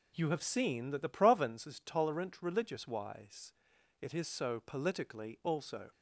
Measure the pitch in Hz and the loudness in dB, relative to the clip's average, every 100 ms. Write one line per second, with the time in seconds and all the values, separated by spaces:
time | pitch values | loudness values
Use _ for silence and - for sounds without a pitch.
0 | _ - 160 165 - 247 247 120 127 143 | _ 0 2 2 0 0 0 0 -2 -4
1 | 156 - 208 233 127 113 156 - - 165 | -4 8 8 8 4 -2 -12 -14 -2 2
2 | 156 156 185 - 175 185 233 120 - 110 | 2 0 -4 -4 -2 -2 -2 -8 -4 -4
3 | 104 104 104 - - _ _ _ _ _ | -4 -10 -14 -18 -18 _ _ _ _ _
4 | 147 165 160 - 123 117 - 139 160 190 | -6 -6 -6 -4 -2 -2 -4 -2 -2 -2
5 | - 113 110 113 170 156 - 107 98 _ | -6 -8 -10 -6 -2 -2 -4 -10 -12 _